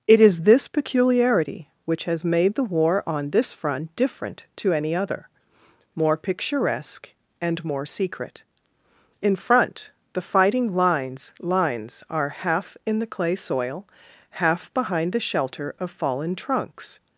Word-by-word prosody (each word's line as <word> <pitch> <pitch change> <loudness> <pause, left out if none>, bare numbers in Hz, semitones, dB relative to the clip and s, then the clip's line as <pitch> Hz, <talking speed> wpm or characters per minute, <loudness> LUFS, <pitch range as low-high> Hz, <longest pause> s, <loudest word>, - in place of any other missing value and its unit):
It 220 0 +10
is 200 -7 +7
this 230 +7 +7
peculiarity 245 - +2 0.2
which 165 0 -2
has 165 -2 -1
made 175 +4 +3
the 275 - +1
war 170 -2 +2
on 145 -3 -3
this 235 - +2
front 155 +2 -5
different 260 +2 -3
to 190 -4 +1
any 155 +1 -1
other, 195 - -4 0.7
more 155 -1 +2
picturesque 190 - -3 0.3
and 170 -1 -2
more 145 -3 -4
secret. 185 +5 -5 0.8
In 205 -1 +3
front 245 +6 +2 0.2
the 185 - -2
fighting 200 +5 +3
lines 155 -8 0
lines 165 - -1
are 155 -3 -1
half 165 +4 -3
in 220 -1 0
the 225 - -3
clay 175 -4 -1
soil, 135 0 -4 0.6
half 165 +1 +1
behind 180 -9 -1
the 235 - 0
shelter 145 - -3
of 180 -1 -4
fallen 145 +3 -3
trunks. 260 +8 -5
175 Hz, 140 wpm, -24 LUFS, 155-210 Hz, 0.8 s, It